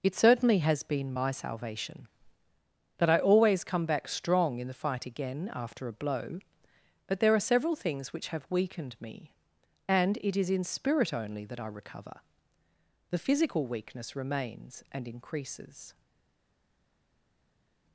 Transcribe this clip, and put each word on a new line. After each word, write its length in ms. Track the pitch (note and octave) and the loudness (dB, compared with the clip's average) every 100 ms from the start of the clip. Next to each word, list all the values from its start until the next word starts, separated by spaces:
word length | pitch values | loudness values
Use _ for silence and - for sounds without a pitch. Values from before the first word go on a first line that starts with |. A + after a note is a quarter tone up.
It 120 | F#3+ | 0
certainly 440 | - A3+ A#3+ B3 G3 | 6 6 8 6 6
has 220 | D#3 D3+ | 4 2
been 320 | - C#3+ C3+ | 0 -2 0
my 200 | B2+ C3 | 0 -2
salvation 760 | C3 C3 A2+ A2+ A2 - - A#2+ _ - _ _ _ _ _ _ - | -2 -6 -6 -6 -6 -8 -12 -18 _ -20 _ _ _ _ _ _ 0
that 100 | D#3+ | 4
I 100 | E3 | 6
always 440 | G3 G#3+ A3 F#3+ | 6 6 6 2
come 220 | - F3 E3 | 0 -2 0
back 240 | D3 - | -2 -2
strong 500 | - - F3+ D#3+ A#2+ | -6 0 2 2 -2
in 80 | B2 | -6
the 60 | |
fight 320 | B2+ D3+ B2+ B2+ | -4 -4 -4 -6
again 440 | A#2 C3 C#3 F#3+ | -6 -6 -4 -6
after 340 | - A#2+ - B2+ | -6 -8 -6 -8
a 60 | |
blow, 460 | A2 D3 C3 A2 F3+ _ _ _ _ _ _ _ | -4 -4 -4 -4 -10 _ _ _ _ _ _ _
but 140 | G3 | 2
there 120 | A3 | 4
are 60 | A3 | 4
several 360 | - A#3+ D4+ D#4 | 4 2 2 -2
things 360 | F3+ C#3 C3 | -2 -4 -6
which 160 | E3 - | -8 -6
have 180 | D#3 - | -8 -2
weakened 480 | F3+ F#3 - C3+ - | 0 0 -4 -10 -10
me, 360 | A2+ - - _ _ _ _ _ - | -12 -12 -18 _ _ _ _ _ 0
and 300 | F#3+ F3+ G#3 | 2 2 0
it 140 | G3+ F#3+ | -2 0
is 140 | F3+ | 0
in 160 | F#3+ F3+ | 0 -2
spirit 480 | - C4+ D#4 A3 | -4 0 2 2
only 320 | B2 G#2+ G#2 G#2 | -2 -4 -8 -8
that 160 | A#2+ | -8
I 60 | A2 | -8
recover; 540 | G#2 - A2 - - _ _ _ _ _ _ _ _ _ | -10 -14 -14 -14 -18 _ _ _ _ _ _ _ _ _
the 80 | F3 | -2
physical 500 | - C#4+ D#4+ E3 B2+ | 2 2 2 0 -2
weakness 480 | A#2 - B2+ A#2 C#3 | -4 -6 -10 -8 -6
remains 680 | C3 C#3 B2 G2 B2 - - | -2 -2 -2 -8 -14 -18 -10
and 120 | C#3 B2 | -8 -8
increases. 920 | A#2+ - D3+ C3+ - - C#3+ - - _ _ _ _ _ _ _ _ _ _ _ _ _ _ _ _ _ _ _ | -12 -8 -8 -8 -12 -14 -16 -20 -20 _ _ _ _ _ _ _ _ _ _ _ _ _ _ _ _ _ _ _